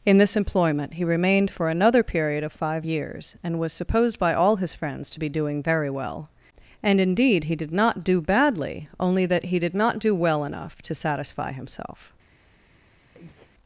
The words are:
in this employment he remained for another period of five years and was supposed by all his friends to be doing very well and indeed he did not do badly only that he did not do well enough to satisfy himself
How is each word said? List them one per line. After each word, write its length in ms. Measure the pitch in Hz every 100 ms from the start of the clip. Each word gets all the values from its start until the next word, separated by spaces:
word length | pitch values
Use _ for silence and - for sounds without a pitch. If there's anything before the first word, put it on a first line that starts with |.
in 140 | - 196
this 180 | 202
employment 600 | 214 196 190 170 147 143
he 80 | 160
remained 480 | 170 170 185 196 196
for 180 | - 165
another 320 | 165 214 240
period 420 | 220 170 151 147
of 80 | 151
five 360 | - 156 160
years 500 | 160 156 143 - - -
and 160 | 175 165
was 140 | 165
supposed 440 | - 170 226 233 214
by 160 | 175
all 240 | 123 185 214
his 160 | 175
friends 380 | - 151 135 139
to 100 | -
be 100 | 156
doing 340 | 151 151 147
very 260 | 143 165 143
well 400 | 135 120 76 156 _ - - - -
and 180 | 214 196
indeed 440 | 185 185 262 185
he 100 | 151
did 180 | 160 156
not 320 | 175 226 -
do 160 | 175 185
badly 680 | 156 208 294 196 135 - 151 -
only 260 | 180 185
that 200 | 185 180
he 140 | 175 180
did 140 | 170
not 260 | 190 220 220
do 160 | 214
well 300 | 190 170 151
enough 340 | 143 - - -
to 100 | -
satisfy 580 | 156 160 143 147 - -
himself 600 | 131 117 - - - - _ _ _ _ _ _ _ _ _ _ - 165 135 135 _